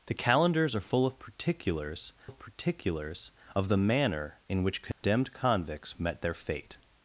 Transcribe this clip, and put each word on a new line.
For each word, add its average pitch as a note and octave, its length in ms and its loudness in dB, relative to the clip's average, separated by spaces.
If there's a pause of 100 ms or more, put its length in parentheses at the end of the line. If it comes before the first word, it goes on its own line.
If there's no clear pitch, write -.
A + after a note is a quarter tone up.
The G#2+ 80 -2
calendars D#3 600 2
are G#2 60 0
full B2+ 240 2
of B2+ 140 -2
particulars E2 920 -4 (120)
of - 140 -18
particulars - 920 -4 (220)
of F#2+ 140 2
the G2 100 4
manner G2 720 2
in F#2+ 120 2
which F#2 200 0
condemned A#2 500 0
convicts F2 680 -2
met E2+ 220 -2
their E2+ 140 -2
fate. - 420 -6 (300)